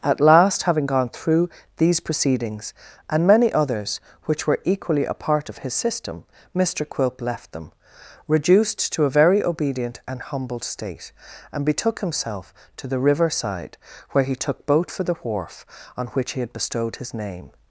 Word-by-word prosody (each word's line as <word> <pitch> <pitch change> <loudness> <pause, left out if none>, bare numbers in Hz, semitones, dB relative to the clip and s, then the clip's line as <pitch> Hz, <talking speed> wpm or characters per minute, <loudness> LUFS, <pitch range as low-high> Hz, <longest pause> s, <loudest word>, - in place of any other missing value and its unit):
At 140 0 +1
last, 165 +6 +7
having 155 -5 +1
gone 130 -2 +1
through 165 +6 +1 0.3
these 165 +1 +4
proceedings 130 -10 -1 0.4
and 155 +3 +2
many 225 +3 +7
others 125 -9 0 0.3
which 155 0 -2
were 150 - +3
equally 170 -5 0
a - - -3
part 150 -1 -1
of - - -11
his 130 -2 -5
system, 230 0 -3 0.3
Mister 180 -4 +1
Quilp 130 -4 -2
left 120 0 -6
them, 80 -1 -11 0.6
reduced 180 +8 +4
to 155 - +3
a 140 - 0
very 170 +9 +6
obedient 135 -8 -2
and 130 -1 -7
humbled 130 -4 -6
state, - - -7 0.4
and 145 - -4
betook 150 +10 0
himself 115 - -4 0.3
to - - -9
the 130 0 -2
river 145 +5 +3
side, 100 - -4 0.3
where 140 - +3
he 135 0 -3
took 140 +2 -4
boat 150 +4 +2
for 185 - -4
the 175 -1 -2
wharf 105 -7 -6 0.3
on 125 0 -5
which 125 +3 -3
he - - -6
had 120 -2 -4
bestowed 115 -1 -3
his 125 0 -10
name. 100 -5 -8
145 Hz, 175 wpm, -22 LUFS, 125-165 Hz, 0.6 s, last